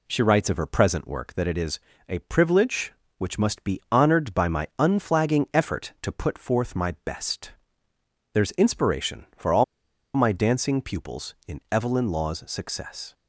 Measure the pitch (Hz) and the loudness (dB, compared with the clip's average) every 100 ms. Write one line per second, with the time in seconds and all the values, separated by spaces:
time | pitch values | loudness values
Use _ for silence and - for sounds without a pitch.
0 | _ - 110 107 - - 78 - 98 82 | _ 0 4 4 4 -2 -2 4 4 2
1 | - 69 64 - 87 82 82 - _ _ | -6 -8 -6 -4 -2 -2 -4 -6 _ _
2 | - 90 _ - 170 180 247 - - _ | -8 -8 _ 2 4 4 2 -2 -8 _
3 | _ _ 92 - 104 - - 92 _ 120 | _ _ -6 0 -2 0 -4 -6 _ 4
4 | 151 165 139 95 87 80 78 - 160 202 | 6 4 0 0 0 0 -4 0 2 2
5 | - 160 156 151 - 156 - - - _ | 0 0 2 0 2 0 0 -6 -8 _
6 | - - - - - 120 123 90 90 82 | -10 -4 -6 -6 -2 -2 0 -2 -4 -4
7 | - - - - - - _ _ _ _ | -10 -8 -8 -8 -12 -20 _ _ _ _
8 | _ _ _ 107 101 - 226 - 120 71 | _ _ _ 0 0 2 2 2 0 0
9 | - 113 - _ - 90 123 _ _ _ | -4 -8 -18 _ 0 2 2 _ _ _
10 | _ 139 120 95 110 127 - 135 - 85 | _ 0 2 2 2 2 0 -2 -2 -8
11 | 67 62 - - - 78 _ 107 120 127 | -8 -10 -10 -14 -14 -14 _ -2 0 -2
12 | 117 80 78 82 - - - - - - | 0 -2 -2 -4 -8 -10 -8 -10 -10 -14
13 | - _ | -18 _